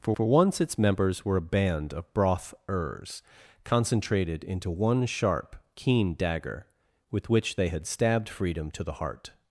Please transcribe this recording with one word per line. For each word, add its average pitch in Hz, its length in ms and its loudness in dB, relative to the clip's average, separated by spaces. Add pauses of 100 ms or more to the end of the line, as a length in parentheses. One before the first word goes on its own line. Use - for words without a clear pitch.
For 110 140 0
for 110 140 0
once 165 340 4
its - 180 -2
members 98 460 2
were 98 140 0
a 90 40 0
band 82 520 0
of 78 180 -10
broth 92 420 2 (140)
ers, - 540 -6 (420)
concentrated 101 800 0
into 92 260 -4
one 113 360 2
sharp, 92 500 -2 (180)
keen 110 400 2
dagger, 82 540 -4 (420)
with - 200 -4
which 113 260 2
they 90 140 2
had 82 160 -4
stabbed 113 420 0
Freedom 82 440 -4
to - 120 -8
the 78 100 -6
heart. - 380 -8 (180)